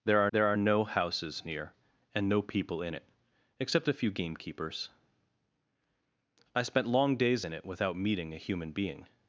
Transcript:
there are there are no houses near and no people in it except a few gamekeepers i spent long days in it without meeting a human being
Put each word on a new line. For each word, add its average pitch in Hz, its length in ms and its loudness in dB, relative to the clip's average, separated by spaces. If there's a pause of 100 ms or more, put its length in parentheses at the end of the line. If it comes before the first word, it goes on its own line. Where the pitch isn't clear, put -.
there 107 160 4
are 101 120 4
there 107 160 4
are 104 120 4
no 104 280 4
houses 87 600 -2
near 76 280 -8 (420)
and 101 140 0
no 104 140 4
people 90 400 -4
in 85 120 -6
it - 100 -12 (540)
except 156 300 0
a 143 40 0
few 117 180 0
gamekeepers 82 800 -8 (1600)
i 123 80 2
spent 123 240 0
long 131 300 4
days 120 300 2
in 80 80 -4
it 80 120 -10
without 92 320 -2
meeting 92 360 -2
a 78 60 -10
human 82 340 -4
being 90 340 -4 (220)